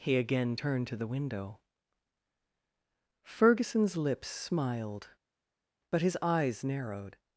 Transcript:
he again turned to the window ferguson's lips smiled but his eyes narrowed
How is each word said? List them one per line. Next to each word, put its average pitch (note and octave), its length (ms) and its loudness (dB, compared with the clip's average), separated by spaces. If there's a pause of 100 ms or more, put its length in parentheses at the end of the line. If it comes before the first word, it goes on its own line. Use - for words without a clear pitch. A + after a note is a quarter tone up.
he C3+ 140 2
again B2 420 2
turned B2+ 320 -2
to A#2 100 -6
the A2 120 -4
window A2+ 500 -4 (1600)
ferguson's A3 760 4
lips C#3+ 320 -2
smiled A#2 800 -4 (840)
but E3 100 2
his F3 220 2
eyes D#3+ 400 0
narrowed A#2+ 540 -6 (200)